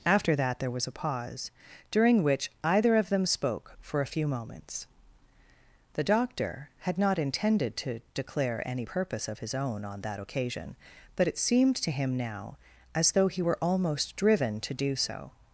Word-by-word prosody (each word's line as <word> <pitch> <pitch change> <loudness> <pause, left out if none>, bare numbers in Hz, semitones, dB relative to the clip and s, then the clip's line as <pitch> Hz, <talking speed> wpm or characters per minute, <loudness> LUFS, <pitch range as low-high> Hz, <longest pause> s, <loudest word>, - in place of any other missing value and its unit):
After 175 -3 +5
that 130 -3 0
there 130 -2 -2
was 125 0 -2
a - - -7
pause, 125 -4 -5 0.4
during 225 -1 +6
which 140 -2 +1
either 210 +8 +5
of 215 -3 +3
them 195 -2 +2
spoke 140 - -1
for 145 - -2
a - - 0
few 155 +2 -2
moments. 120 -5 -6 1.1
The 150 - -1
Doctor 205 - 0
had 180 - -3
not 195 -2 +3
intended 205 +10 +1
to 120 -4 -4
declare 135 -3 -2
any 125 -2 -4
purpose 180 +1 -4
of 110 -1 -7
his 110 +2 -5
own 125 -7 -3
on 100 0 -9
that 105 -1 -6
occasion, 125 +5 -5 0.4
but 180 - +3
it 160 - -2
seemed 255 +1 +5
to 165 - 0
him 135 -3 -1
now 115 -5 -6 0.4
as 160 +1 +6
though 190 0 +5
he 185 0 -3
were 170 -1 +1
almost 170 -4 0
driven 190 - +3
to 125 - -4
do 140 0 -1
so. - - -2
145 Hz, 180 wpm, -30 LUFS, 125-190 Hz, 1.1 s, during